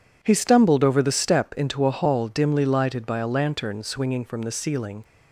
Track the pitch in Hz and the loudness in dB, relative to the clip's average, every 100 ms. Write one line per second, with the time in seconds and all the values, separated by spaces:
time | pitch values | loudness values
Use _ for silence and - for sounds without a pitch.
0 | _ _ - 208 - 240 214 143 135 131 | _ _ 0 0 6 6 6 4 4 2
1 | 135 - - 165 - - 139 143 135 135 | 0 -2 0 0 0 -6 -6 0 -2 0
2 | 156 131 113 127 147 147 139 135 131 123 | 0 0 -2 -2 0 2 2 0 0 -4
3 | 113 117 117 131 147 147 110 104 107 131 | -6 -4 -2 -2 -2 -4 -6 -8 -10 -6
4 | 131 127 117 117 113 - 160 143 107 101 | -4 -4 -6 -8 -6 -6 -6 -6 -6 -12
5 | - _ _ | -18 _ _